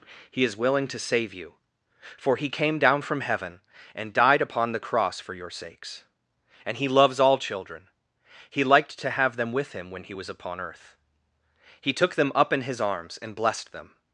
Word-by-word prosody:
He 130 - 0
is 115 -5 0
willing 135 +4 +1
to 120 -2 -8
save 115 -2 -1
you, 90 - -14 0.6
for 130 -2 +1
He 145 +1 -4
came 155 +2 0
down 140 0 +5
from 145 -1 -4
heaven 90 -6 -4 0.3
and 105 0 -9
died 140 +7 +6
upon 115 -1 -1
the 115 - -3
cross - - -1
for - - -11
your - - -12
sakes - - -13 0.6
And - - -5
He 140 - -1
loves 135 0 +5
all 135 0 +6
children. 95 -7 -9 0.6
He 140 - 0
liked 140 +2 +4
to 135 - -3
have 130 -1 +1
them 120 -1 -3
with 140 +3 -4
Him 90 +1 -11
when 90 0 -12
He 100 - -14
was 95 -1 -11
upon - - -10
earth. - - -12 0.9
He 135 - 0
took 180 +1 +1
them 145 -4 +2
up 145 0 +4
in 135 - +2
His 125 -2 -6
arms 95 -5 -4
and 110 -3 -13
blessed - - -2
them. - - -16
130 Hz, 200 wpm, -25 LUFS, 110-140 Hz, 0.9 s, died